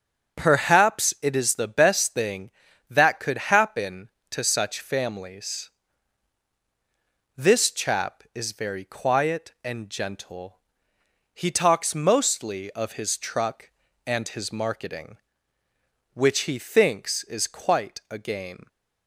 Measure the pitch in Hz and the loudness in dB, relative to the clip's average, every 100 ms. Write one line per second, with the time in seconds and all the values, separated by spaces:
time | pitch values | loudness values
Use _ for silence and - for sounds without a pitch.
0 | _ _ _ - 170 139 - 170 214 - | _ _ _ 0 4 4 6 6 6 2
1 | - - 143 135 120 - 110 110 165 196 | -4 0 -2 0 0 -2 -2 4 4 4
2 | - - 107 98 95 _ _ _ _ 123 | -2 -2 -4 -6 -12 _ _ _ _ 4
3 | 156 - - 117 - 202 214 - 98 92 | 4 2 -4 -4 2 4 4 -2 -6 -8
4 | 104 _ _ - 127 - 104 - - 135 | -18 _ _ -6 -2 0 -2 -6 -4 -2
5 | 123 101 92 95 - - - _ _ _ | -2 -6 -12 -12 -10 -10 -12 _ _ _
6 | _ _ _ _ _ _ _ _ _ _ | _ _ _ _ _ _ _ _ _ _
7 | _ _ _ - 147 240 - - - 104 | _ _ _ 0 4 4 2 -2 -2 0
8 | 92 _ _ 120 113 - 104 95 95 - | -2 _ _ -8 -8 -6 -6 -6 -12 -4
9 | 131 131 151 165 - _ 123 120 104 - | 2 2 2 -4 -10 _ -10 -10 -10 -6
10 | 98 98 - 90 92 _ _ _ _ _ | -6 -8 -14 -14 -16 _ _ _ _ _
11 | _ _ _ - 175 - 175 165 - 156 | _ _ _ -6 -4 2 4 4 0 0
12 | 156 254 - - 113 95 98 113 110 - | 2 4 2 -2 -6 -8 -8 -8 -8 -6
13 | 107 - - 127 113 - - _ _ _ | -6 -6 -6 -4 -4 -6 -20 _ _ _
14 | - 120 110 117 98 110 113 113 87 82 | -4 -4 -4 -10 -8 -4 -4 -4 -10 -10
15 | 78 110 _ _ _ _ _ _ _ _ | -12 -20 _ _ _ _ _ _ _ _
16 | _ - 135 135 - 127 - 226 190 101 | _ 2 2 2 -4 -6 2 4 4 2
17 | - - - 113 - - - 160 101 - | -6 -8 -6 -6 -6 -4 0 0 0 -14
18 | _ 110 107 101 92 90 - _ _ _ | _ -10 -6 -6 -8 -14 -20 _ _ _